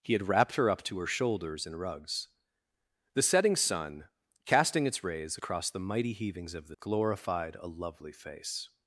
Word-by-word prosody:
He 115 - -1
had 100 -3 +1
wrapped 100 - +5
her - - +4
up - - 0
to 95 - -4
her 85 - -5
shoulders 85 -11 -1
in 80 - -11
rugs. 80 -4 -5 0.9
The 135 - +2
setting 190 +6 +6
sun, 75 - +1 0.4
casting 155 -2 +5
its 130 - -2
rays 80 -1 -4
across - - -3
the 95 - -8
mighty 115 +5 -2
heavings 90 -5 -7
of 80 -3 -11
the 80 - -16
glorified 100 -6 -2
a 90 - -12
lovely 85 -3 -10
face. - - -8
90 Hz, 175 wpm, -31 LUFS, 80-110 Hz, 0.9 s, setting